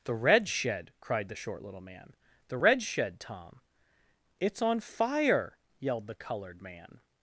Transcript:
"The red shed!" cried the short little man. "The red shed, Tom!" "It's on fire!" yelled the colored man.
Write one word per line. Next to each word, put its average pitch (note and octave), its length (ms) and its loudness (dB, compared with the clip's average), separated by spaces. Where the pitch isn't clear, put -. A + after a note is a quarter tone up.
"The B2 80 0
red D#3+ 340 6
shed!" G2 520 -2
cried G#2+ 300 -2
the G#2 60 -8
short - 280 -8
little G2 180 -12
man. F#2 320 -16
"The C3 100 -4
red A3 260 6
shed, G#2 380 -2
Tom!" F#2+ 420 -12
"It's G3+ 220 0
on A#3 180 4
fire!" A#3 800 2
yelled A#2+ 280 -2
the A2+ 80 -10
colored F#2+ 460 -8
man. F2 380 -14